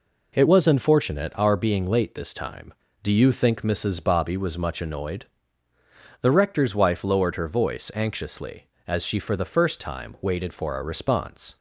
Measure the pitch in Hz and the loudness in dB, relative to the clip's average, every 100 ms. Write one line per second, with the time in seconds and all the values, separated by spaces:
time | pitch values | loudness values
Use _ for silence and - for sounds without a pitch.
0 | _ _ _ - 139 185 165 139 - 151 | _ _ _ 2 6 6 6 4 4 2
1 | - 73 76 - 104 101 110 101 92 117 | 2 -6 -6 0 2 2 2 0 2 0
2 | - - 71 - 67 - - - _ _ | 0 -6 -8 -8 -10 -10 -18 -20 _ _
3 | 104 104 131 123 120 110 107 104 101 87 | 0 4 4 4 0 0 -2 -2 -2 -2
4 | 87 87 82 95 95 82 85 - 82 73 | 2 2 0 -4 -4 -2 -4 -4 -6 -6
5 | 73 95 - _ _ _ _ _ _ _ | -6 -8 -12 _ _ _ _ _ _ _
6 | - - 123 156 202 156 131 98 92 87 | -20 -2 2 4 2 2 0 4 2 2
7 | 98 98 90 85 82 104 92 60 - 104 | 0 0 0 -2 -4 0 -2 -2 -6 -4
8 | 110 - - - 62 - _ _ - 87 | -4 -4 -8 -8 -10 -12 _ _ -6 -4
9 | - 104 - 98 90 170 170 - - 65 | -2 -4 -2 -4 -2 0 0 -2 -8 -10
10 | 57 - 95 90 87 - 78 67 71 80 | -12 -6 -4 -2 -4 -6 -6 -4 -6 -6
11 | - 113 - - - - | -2 -2 -4 -12 -14 -12